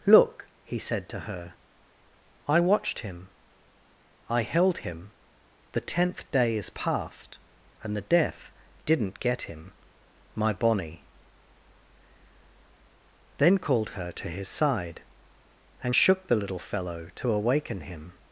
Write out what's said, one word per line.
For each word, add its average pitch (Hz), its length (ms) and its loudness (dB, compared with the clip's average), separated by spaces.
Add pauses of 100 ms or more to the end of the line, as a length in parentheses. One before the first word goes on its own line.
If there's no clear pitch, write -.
'Look,' - 400 8 (160)
he 120 160 -6
said 104 300 -2
to 101 120 -8
her, 87 340 -8 (920)
'I 156 140 4
watched - 380 0
him 92 300 -10 (960)
I 120 160 0
held 175 360 2
him 87 320 -8 (640)
the - 80 0
tenth - 500 -2
day 120 240 2
is 104 140 -2
past - 680 -6 (460)
and 107 120 -4
the 104 60 -2
death 147 500 0 (340)
didn't 131 340 0
get 123 240 -2
him, 80 300 -12 (600)
my 107 200 0
bonnie!' 95 540 0 (2250)
Then 180 200 6
called 120 340 0
her 87 220 -6
to - 160 -8
his 90 200 -6
side 101 540 -2 (800)
and 123 140 -2
shook - 340 2
the 117 80 4
little 95 240 -2
fellow 87 560 -6
to 123 160 -2
awaken 110 500 0
him. 82 360 -12 (140)